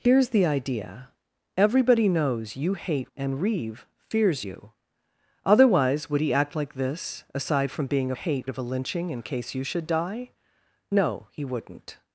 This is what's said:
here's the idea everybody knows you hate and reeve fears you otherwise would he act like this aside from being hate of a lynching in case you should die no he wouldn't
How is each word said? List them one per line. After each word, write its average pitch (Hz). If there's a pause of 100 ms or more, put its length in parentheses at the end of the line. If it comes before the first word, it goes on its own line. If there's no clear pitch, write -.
here's 254
the 190
idea 127 (460)
everybody 226
knows 135
you 156
hate 151
and 135
reeve 147 (140)
fears 202
you 101 (680)
otherwise 170
would 147
he 143
act 139
like 147
this 131 (100)
aside 139
from 139
being 131
hate 131
of 123
a 131
lynching 131
in 120
case 123
you 131
should 160
die 180 (600)
no 139
he 147
wouldn't - (160)